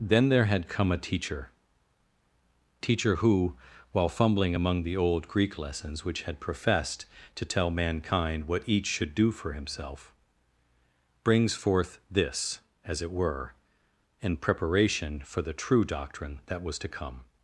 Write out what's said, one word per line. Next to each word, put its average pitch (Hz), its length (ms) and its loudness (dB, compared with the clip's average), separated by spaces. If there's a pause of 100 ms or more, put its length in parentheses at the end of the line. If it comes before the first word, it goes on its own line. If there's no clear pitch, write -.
Then 113 260 4
there 123 160 6
had 101 220 0
come 95 240 2
a 87 60 2
teacher 78 540 -6 (1300)
teacher 107 360 2
who, 92 380 2 (360)
while 87 180 2
fumbling 98 460 2
among 87 300 2
the 87 120 -4
old 87 320 2
Greek 101 300 0
lessons 76 480 -8
which 85 160 -4
had 78 180 -8
professed 82 640 -2 (320)
to - 80 -6
tell 87 260 0
mankind 82 760 -2
what 87 180 -2
each 104 200 2
should - 280 -4
do 110 160 4
for 82 220 -6
himself, 71 600 -10 (1080)
brings 113 320 4
forth 92 460 0 (100)
this, - 500 -2 (260)
as 82 160 -4
it 85 100 -6
were, 80 420 -2 (680)
in 87 160 0
preparation 87 840 2
for - 220 -6
the 78 100 -6
true 113 320 2
doctrine 71 600 -6
that 87 180 -6
was 80 140 -6
to - 100 -8
come. 64 380 -10 (180)